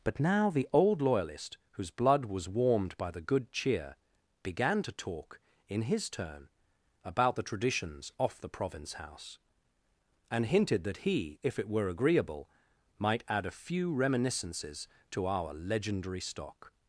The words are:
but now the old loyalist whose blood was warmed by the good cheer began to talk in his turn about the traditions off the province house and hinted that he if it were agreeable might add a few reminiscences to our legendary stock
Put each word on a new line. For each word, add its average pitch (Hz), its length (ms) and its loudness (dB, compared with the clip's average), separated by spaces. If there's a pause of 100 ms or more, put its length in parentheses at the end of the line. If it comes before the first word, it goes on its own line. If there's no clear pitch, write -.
but - 160 0
now 202 300 4
the 147 240 2
old 175 280 6
loyalist 95 560 2 (140)
whose 92 200 -6
blood 135 340 4
was 95 240 -4
warmed 107 480 2
by 87 140 -2
the 85 100 -8
good 131 300 0
cheer 82 440 -2 (480)
began 131 400 0
to - 80 -6
talk - 480 -10 (280)
in 107 160 0
his 196 260 0
turn 73 400 -8 (540)
about 123 340 2
the 110 60 -2
traditions 95 760 -4
off - 220 0
the 90 100 -10
province - 440 -8
house - 440 -14 (920)
and 117 160 0
hinted 117 380 2
that 98 140 -4
he 90 440 -2
if - 180 -2
it 101 80 -4
were 104 200 0
agreeable 90 600 0 (480)
might 107 300 0
add 101 180 0
a 87 60 -4
few 175 420 -4
reminiscences 123 960 -2 (240)
to 95 140 0
our 87 280 -2
legendary 95 640 -2
stock - 520 -12 (180)